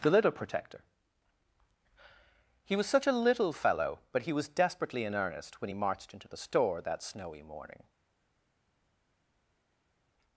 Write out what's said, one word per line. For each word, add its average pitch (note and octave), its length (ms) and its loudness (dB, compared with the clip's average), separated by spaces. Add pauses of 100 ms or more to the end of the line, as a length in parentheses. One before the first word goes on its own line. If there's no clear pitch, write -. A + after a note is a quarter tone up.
THE D3+ 80 6
LITTLE G3 220 6
PROTECTOR - 520 -6 (1800)
He G3 100 0
was G3+ 120 0
such C4+ 180 4
a C#4 60 4
little A#3+ 420 2
fellow, D#2+ 460 0 (120)
but B2 120 -2
he D#3 100 -4
was D3 140 -2
desperately D#3 560 0
in G#2 100 -4
earnest F2+ 480 -6
when G#2+ 80 -4
he G2 60 -6
marched G2 400 -4
into - 160 -18
the - 80 -12
store G2+ 440 0
that E2 220 -4
snowy E2+ 380 -12
morning. D2+ 420 -16 (2500)